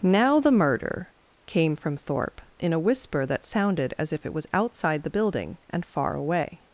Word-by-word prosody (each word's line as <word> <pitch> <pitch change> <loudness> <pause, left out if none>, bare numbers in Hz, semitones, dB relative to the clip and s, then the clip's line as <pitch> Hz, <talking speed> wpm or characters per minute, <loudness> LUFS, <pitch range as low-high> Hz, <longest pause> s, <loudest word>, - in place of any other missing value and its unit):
"Now 235 +11 +6
the 295 0 +5
murder!" - - +2 0.4
came 160 -6 +2
from 150 -1 -4
Thorpe 145 -1 -4 0.2
in 175 -2 0
a 165 - +2
whisper 200 - 0
that 135 -1 -3
sounded 195 - 0
as 155 +1 -2
if 155 -1 -4
it - - -6
was 155 -1 -5
outside 180 -8 +1
the - - -4
building 210 -4 -1
and 175 0 -3
far 140 - -2
away. 170 +3 -2
170 Hz, 185 wpm, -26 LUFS, 155-210 Hz, 0.4 s, Now